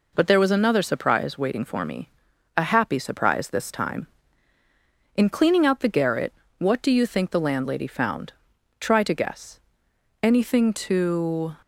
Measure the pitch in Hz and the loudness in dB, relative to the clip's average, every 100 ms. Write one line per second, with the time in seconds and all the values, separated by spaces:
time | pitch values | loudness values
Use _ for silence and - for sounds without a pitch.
0 | _ - 175 196 190 202 220 220 170 - | _ -2 4 4 4 2 2 2 0 -2
1 | - 117 139 - 135 - 117 98 80 62 | 0 0 -2 -4 -6 -4 -6 -6 -6 -8
2 | - _ _ _ _ - 165 226 220 135 | -14 _ _ _ _ -4 2 0 2 -4
3 | - 110 107 67 - - - - 69 - | -6 0 0 0 -4 -6 -6 -6 -6 -6
4 | - _ _ _ _ _ _ _ _ _ | -12 _ _ _ _ _ _ _ _ _
5 | _ - 208 - 320 359 294 269 240 151 | _ 0 0 4 4 6 4 2 0 2
6 | 131 117 - _ _ _ 185 247 - 247 | 0 0 -4 _ _ _ 0 0 2 2
7 | 240 196 185 180 156 135 135 135 135 - | 2 -2 -2 0 0 -2 -2 -4 -6 -4
8 | 117 71 - _ _ _ _ _ - 220 | -4 -4 -12 _ _ _ _ _ 2 2
9 | 208 160 - - - - _ _ _ _ | 2 -2 -4 -6 -18 -20 _ _ _ _
10 | _ _ 220 240 220 247 226 202 - 185 | _ _ 2 2 2 2 2 -2 -2 0
11 | 175 170 165 165 160 156 | 0 0 -2 -2 -6 -8